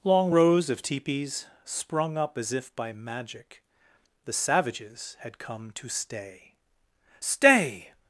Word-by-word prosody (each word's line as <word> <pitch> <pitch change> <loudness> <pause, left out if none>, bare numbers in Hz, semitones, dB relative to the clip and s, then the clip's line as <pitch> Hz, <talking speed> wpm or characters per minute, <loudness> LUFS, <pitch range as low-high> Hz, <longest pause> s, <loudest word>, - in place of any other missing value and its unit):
Long 185 -2 +4
rows 170 -2 +5
of 120 - -3
teepees 140 -1 -5 0.2
sprung 155 0 -4
up 150 -1 -3
as 120 0 -5
if 130 0 -6
by 115 -1 -7
magic. 115 +2 -13 0.6
The - - -9
savages 110 +2 -1
had 115 0 -14
come 110 -1 -12
to 120 +4 -12
stay 100 -5 -8 0.7
stay! 185 - +5
130 Hz, 125 wpm, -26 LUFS, 115-160 Hz, 0.7 s, rows